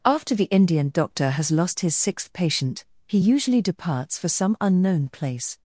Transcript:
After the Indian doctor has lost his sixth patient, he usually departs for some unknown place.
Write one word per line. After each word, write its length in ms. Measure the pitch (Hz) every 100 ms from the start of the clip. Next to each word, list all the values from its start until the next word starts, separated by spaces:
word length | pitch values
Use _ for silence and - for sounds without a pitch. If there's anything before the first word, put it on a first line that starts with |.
After 300 | 254 302 -
the 120 | 214
Indian 440 | 202 196 190 156 143
doctor 400 | 165 151 - 135
has 220 | 139 156
lost 300 | 156 175 -
his 140 | 175
sixth 380 | - - - -
patient, 520 | - 170 - 131 - - -
he 140 | _ 202
usually 440 | 190 277 269 247
departs 560 | 196 180 170 131 139 -
for 120 | 170
some 280 | - 190 220
unknown 480 | 202 185 190 175 135
place. 500 | - 139 123 - - _